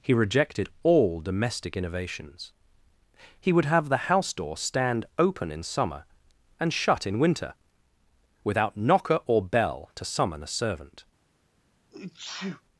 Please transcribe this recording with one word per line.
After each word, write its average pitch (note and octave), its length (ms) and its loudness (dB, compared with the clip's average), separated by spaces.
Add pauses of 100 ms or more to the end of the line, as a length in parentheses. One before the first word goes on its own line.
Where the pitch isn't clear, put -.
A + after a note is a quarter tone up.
He - 120 2
rejected A2+ 560 2 (120)
all A2+ 400 4
domestic F#2+ 560 -4
innovations; F2 760 -8 (880)
he F#3 140 2
would E3+ 120 6
have D3+ 240 2
the C3 200 0
house F#3 240 2
door D#2+ 240 -8
stand B2 480 -2 (140)
open D#3+ 320 0
in D#2+ 120 -8
summer E2 420 -4 (540)
and E3 140 0
shut - 320 0
in G2+ 140 -2
winter, D3 340 0 (880)
without G#2 340 0
knocker D#3 500 2
or A2 160 4
bell F2+ 520 0
to - 100 -12
summon E2 360 -2
a C#2+ 60 -12
servant. F2+ 580 -6 (1700)